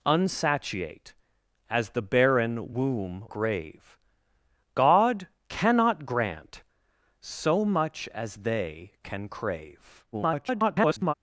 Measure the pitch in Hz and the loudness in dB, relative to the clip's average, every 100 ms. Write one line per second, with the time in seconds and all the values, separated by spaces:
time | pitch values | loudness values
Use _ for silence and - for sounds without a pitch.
0 | 143 160 185 - 156 147 - 101 80 - | 4 2 2 0 0 0 -4 -6 -6 -10
1 | - _ _ _ _ _ _ 120 107 123 | -20 _ _ _ _ _ _ -2 0 -4
2 | 101 127 131 131 117 117 101 113 135 120 | 0 4 4 4 2 -2 -6 -2 -2 -2
3 | 95 92 110 104 110 98 80 - - _ | -4 -8 -10 -4 -2 -2 -6 -18 -20 _
4 | _ _ _ _ _ _ _ - 135 180 | _ _ _ _ _ _ _ 2 6 6
5 | 233 208 185 _ _ - 214 240 226 165 | 4 0 -10 _ _ 0 2 4 2 0
6 | 127 120 107 78 - - _ _ _ _ | -4 -2 -2 -4 -14 -20 _ _ _ _
7 | _ _ - - 160 180 208 180 156 - | _ _ -16 -4 0 2 2 0 0 -6
8 | - - 113 104 107 113 85 78 90 _ | -12 -8 -10 -6 -4 -2 -4 -8 -18 _
9 | - 101 101 - 110 82 78 71 - - | -10 -10 -8 -6 -6 -6 -10 -20 -20 -20
10 | _ 107 165 147 - 233 214 185 156 - | _ -4 -2 -2 -4 0 0 4 2 2
11 | 175 147 | -2 -2